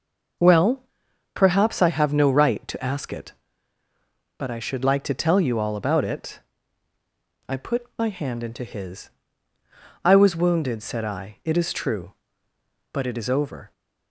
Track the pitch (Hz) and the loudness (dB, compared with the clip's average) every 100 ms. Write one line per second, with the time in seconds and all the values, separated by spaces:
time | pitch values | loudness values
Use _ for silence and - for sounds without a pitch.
0 | _ _ _ _ 175 165 190 262 _ _ | _ _ _ _ 6 6 4 0 _ _
1 | _ _ _ - 190 180 220 - 170 143 | _ _ _ 2 2 4 0 2 0 2
2 | 151 147 143 131 147 107 - - 127 143 | 0 2 4 4 2 0 -6 -6 -4 -6
3 | - 80 - _ _ _ _ _ _ _ | -6 -10 -12 _ _ _ _ _ _ _
4 | _ _ _ _ 131 117 - 127 131 139 | _ _ _ _ -8 -6 -6 -2 0 0
5 | - 135 160 190 151 117 107 104 131 156 | -2 -2 2 2 2 0 -2 -2 0 0
6 | 104 143 - - _ _ _ _ _ _ | 0 -6 -10 -20 _ _ _ _ _ _
7 | _ _ _ _ - 135 - 240 - - | _ _ _ _ -8 -8 -4 -6 -6 -4
8 | 226 190 139 120 117 113 120 110 92 95 | -4 -2 -6 -4 -6 -8 -10 -8 -10 -12
9 | - _ _ _ _ _ _ _ - _ | -18 _ _ _ _ _ _ _ -20 _
10 | 175 196 202 165 175 170 131 113 - 120 | 4 6 6 4 0 0 -2 -6 -6 -4
11 | 107 95 98 - 160 160 165 - - 107 | -4 -6 -10 -8 -2 0 -2 -4 -4 -4
12 | 87 _ _ _ _ _ _ _ _ 139 | -8 _ _ _ _ _ _ _ _ -6
13 | 127 117 110 135 143 73 95 _ _ _ | -4 -4 -2 -2 -2 -8 -18 _ _ _
14 | _ | _